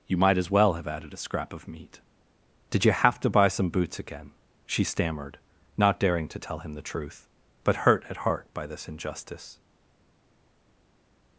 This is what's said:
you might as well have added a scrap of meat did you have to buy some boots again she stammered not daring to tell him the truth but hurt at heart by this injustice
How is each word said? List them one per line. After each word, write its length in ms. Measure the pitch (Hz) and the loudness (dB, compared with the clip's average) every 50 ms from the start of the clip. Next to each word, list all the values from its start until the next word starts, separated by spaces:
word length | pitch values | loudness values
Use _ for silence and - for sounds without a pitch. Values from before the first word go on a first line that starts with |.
| _ | _
you 120 | - 92 | -2 2
might 200 | 87 95 95 98 | 4 4 4 4
as 140 | 92 90 82 | 4 0 2
well 220 | 98 98 110 101 82 | 4 4 4 4 2
have 140 | 85 76 | -2 -6
added 260 | 78 76 78 80 76 95 | -8 -8 -8 -10 -14 -14
a 40 | |
scrap 360 | - - - - 80 76 - - | -14 -10 -6 -4 -6 -4 -6 -12
of 140 | 80 - | -14 -12
meat 340 | - 80 78 - - - - _ _ _ _ _ _ _ _ _ _ _ _ _ _ | -14 -14 -14 -16 -20 -20 -20 _ _ _ _ _ _ _ _ _ _ _ _ _ _
did 140 | - 98 - | -2 4 4
you 80 | 113 | 4
have 280 | 98 - - 123 - - | 4 6 4 4 4 2
to 80 | - 120 | -4 2
buy 180 | - 104 101 | 4 6 4
some 220 | 98 - - 98 85 | 4 2 0 -4 0
boots 300 | 80 92 90 80 - - | 0 -2 -2 -2 -4 -12
again 340 | 78 - 76 71 76 71 _ _ _ _ _ _ _ | -12 -12 -14 -14 -16 -18 _ _ _ _ _ _ _
she 180 | - - - 98 | -6 -2 -2 -2
stammered 560 | - - - 87 82 78 76 71 69 - - _ _ _ _ _ _ _ | -2 0 -2 -2 -2 -4 -6 -10 -12 -14 -18 _ _ _ _ _ _ _
not 220 | - 104 101 98 - | 2 4 4 4 2
daring 280 | 101 92 87 85 78 78 | 2 2 2 0 -2 -6
to 100 | - - | -8 -12
tell 200 | - - 80 78 | -8 -8 -8 -8
him 140 | - 78 76 | -8 -10 -10
the 80 | 76 | -10
truth 480 | - - - 78 76 71 - - _ _ _ _ _ _ _ _ _ | -10 -8 -8 -8 -8 -8 -12 -18 _ _ _ _ _ _ _ _ _
but 140 | 104 98 | 0 0
hurt 280 | - - 127 110 95 - - | 4 4 4 4 4 0 -10
at 80 | 95 | -12
heart 360 | - - 98 85 - - _ _ | -4 -2 -2 -2 -2 -6 _ _
by 140 | 78 76 | -10 -8
this 200 | 76 78 - - | -8 -10 -12 -12
injustice 760 | - 78 73 - 78 73 - - - - 80 - - - _ _ _ _ _ _ _ _ _ _ _ _ _ _ _ _ _ _ _ _ _ _ _ _ _ _ _ _ _ _ _ _ _ _ _ _ | -14 -12 -8 -8 -8 -8 -10 -14 -14 -14 -14 -16 -20 -20 _ _ _ _ _ _ _ _ _ _ _ _ _ _ _ _ _ _ _ _ _ _ _ _ _ _ _ _ _ _ _ _ _ _ _ _